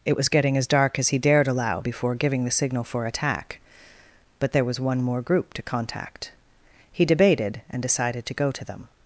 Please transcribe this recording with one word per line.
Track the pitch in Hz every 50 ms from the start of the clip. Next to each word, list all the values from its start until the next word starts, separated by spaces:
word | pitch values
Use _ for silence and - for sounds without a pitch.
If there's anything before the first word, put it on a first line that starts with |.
| _
It | - 143
was | - 143 -
getting | - 151 139 139 135
as | 135 127
dark | - 147 139 139 131 -
as | - 127 -
he | -
dared | 131 127 147 147 147 139
allow | 135 123 127 120 110 90 90
before | - 120 117 - - 123 123
giving | 117 147 143 135 127 123
the | 123
signal | - - 147 131 127 123 117
for | - - 123 117
attack, | 117 - - - 147 110 - - _ - - _ _ - - - - - - - - _ _ _ _ _ _
but | 135 131 -
there | 143 123
was | 120 120 120
one | 131 131 131 127
more | 123 123 123 127 123
group | - 127 113 - _ -
to | - -
contact. | - - 120 113 113 - 104 - - _ - - - - _ _ _ _ _ _ _ _ _ - _
He | - - 175
debated | 156 165 151 196 202 160 113 110 101 107 110 - -
and | - 127
decided | 123 123 - - 123 120 117 120 -
to | - 127
go | - 147 139
to | 127 - 104
them. | - 95 101 104 - _ _ _